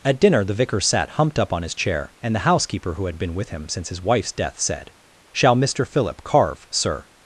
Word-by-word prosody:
At 135 -1 +1
dinner 200 - +6
the 105 +1 -4
Vicar 115 -2 0
sat 85 - +2
humped 150 +1 0
up 105 -4 +1
on 85 - -2
his 80 -2 -6
chair, - - -2
and 115 -2 -1
the 110 -4 +1
housekeeper - - +1
who 100 - -5
had 85 -3 -7
been 85 -3 -5
with 100 - -5
him 80 0 -11
since 85 -1 -5
his 90 -1 -9
wife's 115 +2 +1
death - - -5
said: - - -2 0.4
"Shall 125 - +6
Mister 130 +2 +1
Philip - - -2
carve, - - +2
sir?" - - -1
100 Hz, 230 wpm, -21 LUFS, 90-125 Hz, 0.4 s, dinner